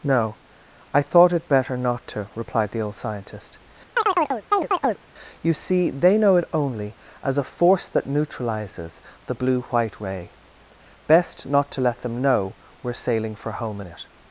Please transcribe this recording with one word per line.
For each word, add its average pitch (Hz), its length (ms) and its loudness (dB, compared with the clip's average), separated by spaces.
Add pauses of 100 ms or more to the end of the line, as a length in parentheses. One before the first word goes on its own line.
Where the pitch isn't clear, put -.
"No, 120 340 0 (580)
I 143 80 4
thought 175 280 6
it 170 160 -2
better 131 300 2
not 123 300 -2
to," 101 260 -6
replied 113 380 -2
the 113 100 -4
old 104 140 -4
scientist. 104 640 -8 (1800)
"You 165 140 0
see, 180 340 2
they 180 300 4
know 196 180 6
it 175 160 2
only 120 420 -2 (280)
as 139 160 0
a 131 100 -4
force 180 400 2
that - 160 0
neutralizes 110 960 -4 (240)
the 127 100 -4
blue 127 280 0 (100)
white 117 260 0
ray. 95 360 -8 (720)
Best - 400 2
not 143 240 2
to - 100 -6
let 123 200 0
them 120 200 -6
know 110 360 0 (260)
we're 123 100 -4
sailing 110 420 -2
for 107 180 -8
home 104 280 -6
in 98 80 -8
it." 85 200 -16 (240)